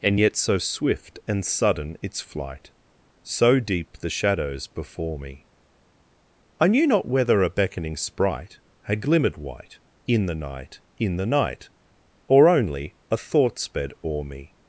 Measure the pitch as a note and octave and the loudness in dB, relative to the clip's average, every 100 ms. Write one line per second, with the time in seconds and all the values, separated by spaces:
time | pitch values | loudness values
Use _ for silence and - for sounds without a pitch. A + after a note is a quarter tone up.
0 | G#2 G2+ G#2+ - - F#2+ - - D3 - | 2 4 2 2 -2 -2 -2 -4 -2 -2
1 | - - - G2+ F#2 - A2 D#2+ D2 E2 | -6 -12 -4 -4 -4 0 0 0 -4 -10
2 | G2 - - D2+ C#2 C2 - _ _ _ | -10 -10 -10 -10 -10 -12 -18 _ _ _
3 | _ _ - - A#2+ C3 G#2 F2+ E2 - | _ _ -12 2 4 4 2 -4 -4 -8
4 | E2+ - G#2 F#2+ D2 C#2 - - D2+ - | -6 -2 0 0 -4 -6 -10 -12 -10 -8
5 | E2 D2+ C#2 C#2 _ _ _ _ _ _ | -6 -6 -10 -14 _ _ _ _ _ _
6 | _ _ _ _ _ _ F3+ A#3+ D#4+ G#3 | _ _ _ _ _ _ 2 4 4 2
7 | - C3 A#2+ G#2+ F2+ - F#2+ - D#2+ D#2 | 0 0 2 2 2 0 -2 -2 -6 -6
8 | - - F#2+ C#2 F2+ - _ _ - G#2+ | -10 -2 -2 -2 -10 -20 _ _ -6 -4
9 | B2+ E3 A#2 D2+ C#2+ B1 - - _ _ | 2 2 2 -2 -12 -12 -18 -20 _ _
10 | - A#2 F#2+ D#2+ D2 C2+ C2 - _ _ | 0 0 0 -2 -6 -10 -12 -20 _ _
11 | G#2 F2 G2+ C#3+ F2+ B1+ - _ _ _ | -2 -2 0 0 0 -6 -16 _ _ _
12 | _ _ _ C3+ D#3+ E3+ G2 C#2+ D2 _ | _ _ _ 8 8 6 0 -4 -8 _
13 | _ A2+ - D#3 B2 - - D#2+ C#2 - | _ -4 0 2 2 0 -8 -6 -6 -6
14 | D#2+ D2+ C#2+ C#2 C#2 _ | -6 -4 -6 -12 -16 _